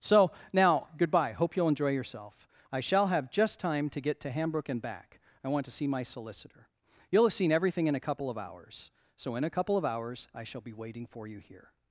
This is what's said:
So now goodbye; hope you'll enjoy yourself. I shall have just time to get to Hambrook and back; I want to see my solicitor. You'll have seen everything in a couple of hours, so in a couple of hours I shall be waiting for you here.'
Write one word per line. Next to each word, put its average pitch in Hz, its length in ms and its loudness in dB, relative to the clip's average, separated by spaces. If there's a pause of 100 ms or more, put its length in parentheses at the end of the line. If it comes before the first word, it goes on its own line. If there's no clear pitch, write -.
So 208 300 6 (200)
now 185 460 4
goodbye; 160 340 2
hope 165 240 -2
you'll 170 140 2
enjoy 143 220 2
yourself. 120 560 -8 (240)
I 131 80 -4
shall 196 280 2
have 156 220 0
just 214 300 0
time 151 320 -2
to 147 100 -6
get 143 200 -2
to 139 100 -8
Hambrook 156 360 -2
and 120 140 -4
back; 107 380 -12 (240)
I 135 40 -6
want 143 180 -2
to 123 60 -10
see 147 160 -2
my 135 160 -2
solicitor. - 640 -12 (440)
You'll 220 140 8
have 214 80 4
seen 175 180 4
everything 165 360 2
in 147 60 2
a 135 60 0
couple 139 300 -4
of 113 80 -6
hours, 87 520 -12 (260)
so 123 200 -6
in 127 80 0
a 165 60 0
couple 196 280 0
of 175 80 0
hours 117 480 -6
I 117 100 -12
shall 113 180 -12
be 110 120 -12
waiting 113 320 -10
for 110 220 -12
you 107 100 -12
here.' 95 340 -20 (180)